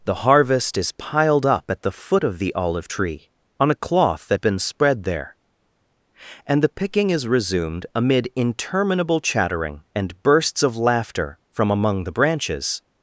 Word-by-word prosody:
The - - -3
harvest 130 -2 +4
is - - -1
piled 150 -2 +1
up 135 - +2
at 95 - -5
the 95 - -1
foot 195 - -1
of 90 -6 -2
the 95 -2 -3
olive 85 -2 -3
tree 85 -7 -6 0.3
on 135 +2 +4
a 150 - -1
cloth 180 0 +1
that - - +2
been 100 -3 -1
spread 130 +2 +3
there, 85 -7 -6 1.1
and 145 +1 +1
the 155 - +5
picking 200 +2 -1
is 160 -8 -1
resumed 90 -8 -1
amid 125 +1 +2
interminable 175 - 0
chattering 80 - -2
and 95 -3 -6
bursts 145 +3 +4
of 135 -5 +1
laughter 115 -10 -1
from 105 -2 0
among 100 -2 0
the - - -8
branches. 140 - 0
120 Hz, 160 wpm, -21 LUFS, 95-150 Hz, 1.1 s, the